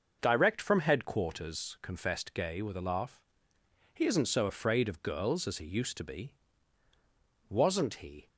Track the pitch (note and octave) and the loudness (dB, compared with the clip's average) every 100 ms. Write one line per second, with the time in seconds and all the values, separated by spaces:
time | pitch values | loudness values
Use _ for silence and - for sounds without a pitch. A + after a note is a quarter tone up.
0 | _ _ B2 A#2+ G3 - - G3+ D3+ C#3+ | _ _ 4 6 6 2 2 4 6 2
1 | - A2+ E2+ - D#2 E2 - - - F2 | 2 -2 -2 -4 -8 -8 -10 -12 -10 -4
2 | F#2+ E2 - - E2+ E2+ G#2+ F2+ F2+ F2+ | -2 -4 -4 -4 -4 -4 -6 -4 -2 -2
3 | A#2+ - _ _ _ _ _ _ _ - | -4 -10 _ _ _ _ _ _ _ -2
4 | D#4 G3 A#2 C3 G2+ - A2+ A#2 A2+ E2+ | 0 2 2 2 0 0 2 2 2 -2
5 | - D2 G#2 F3 G#2 - D#2 G2 B2+ - | -4 -2 0 0 -2 -6 -4 -4 -4 -6
6 | C#2 C#2 B2 _ _ _ _ _ _ _ | -8 -8 -10 _ _ _ _ _ _ _
7 | _ _ _ _ _ G2 D#3+ G3 B2+ - | _ _ _ _ _ 2 2 4 -2 -4
8 | D2 D2 - | -14 -16 -20